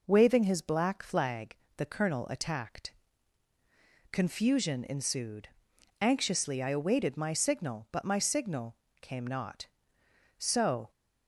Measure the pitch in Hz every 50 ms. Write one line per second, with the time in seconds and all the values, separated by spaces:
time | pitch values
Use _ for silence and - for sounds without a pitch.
0 | _ - 190 208 226 240 254 247 214 185 190 165 - - 156 160 170 185 190 _
1 | - - - 180 143 127 120 113 110 107 - _ _ _ _ - 139 - - -
2 | 208 190 147 123 113 - 127 - - 170 160 135 113 - _ - - - _ _
3 | _ _ _ _ _ _ _ _ _ _ _ _ _ _ _ _ _ _ _ _
4 | _ _ - - 185 170 - - 208 247 277 269 - 165 139 127 117 - 131 143
5 | 131 - - 135 120 110 107 107 - - - _ _ _ _ _ - _ _ _
6 | 196 233 269 262 - - 185 - - - 135 131 131 135 143 147 143 180 233 285
7 | 214 147 - 151 156 156 160 - - - 294 - 180 139 113 107 110 _ - 165
8 | - 190 202 202 - - - 294 254 208 156 131 113 113 - _ _ _ _ _
9 | - - 135 127 120 123 131 131 113 95 - - - _ _ _ _ _ _ _
10 | _ _ _ _ _ _ _ _ - - - 247 226 175 127 117 113 - _ _
11 | _ _ _ _ _